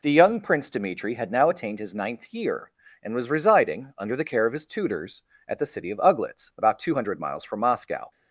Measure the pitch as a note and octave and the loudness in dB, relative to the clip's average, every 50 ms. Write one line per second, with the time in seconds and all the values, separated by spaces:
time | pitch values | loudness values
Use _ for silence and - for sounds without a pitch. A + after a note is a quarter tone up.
0 | - D3 C#3+ D#3 F3 G3+ A#3 A3+ - - F#3 D3 - - - A2+ G2+ F#2+ F2+ F#2+ | 0 6 8 8 8 8 6 -2 0 0 0 0 0 -4 -4 -4 -2 -2 -6 -4
1 | - G#2 A#2+ A#2 A#2 F2+ A2 B2 C#3+ E3 F3 - - G#2 G#2+ G2 G#2+ F#2+ G2+ G#2 | -6 -6 -4 -4 -6 -2 2 4 4 4 2 -2 -6 -8 -8 -8 -10 -8 -6 -6
2 | G2 A2 A#2+ - - - - A#3 A3 A2 E2+ - - _ _ _ _ - - _ | -6 -6 -6 -8 -14 -12 -10 -4 -4 -4 -4 -4 -8 _ _ _ _ -20 -20 _
3 | _ G#2+ A2+ B2 A#2+ A#2+ D3 D#3+ D3+ G#3+ A3 F3+ B2 - D2+ - C3+ C#3 _ - | _ -6 -4 -4 -2 -2 -2 2 4 6 6 6 4 2 -2 -8 -10 -14 _ -10
4 | G2+ G#2 B2 C3+ D#3 - - A2+ A2 A2+ A#2+ D#3 - _ - A3 G3+ D3 G2+ D#2 | -6 -4 -4 -4 -4 -2 0 2 2 2 0 -4 -10 _ -6 -4 -2 -2 -2 -4
5 | E2 - - - _ _ _ _ _ - - - D3 - - - - F2 G#2 G2+ | -6 -8 -12 -18 _ _ _ _ _ -10 -4 -4 -4 -4 -4 -6 -6 -8 -4 4
6 | - F#3 F#3 A#2+ G2+ - - - - - _ - A2 A2 G#2+ - - E3+ D3+ C3+ | 4 4 4 4 -2 -6 -8 -14 -14 -14 _ 2 2 2 2 2 -4 -2 -2 -2
7 | A2+ G#2 F#2 D2+ D#2 C#2 C#2 D#2 - - G#2+ G#2 A2+ B2 A#2+ - - - D#2+ C2 | -2 -4 -6 -4 -6 -6 -6 -8 -8 -10 -6 -2 0 0 0 -2 -4 -8 -8 -8
8 | - - _ _ _ _ | -8 -14 _ _ _ _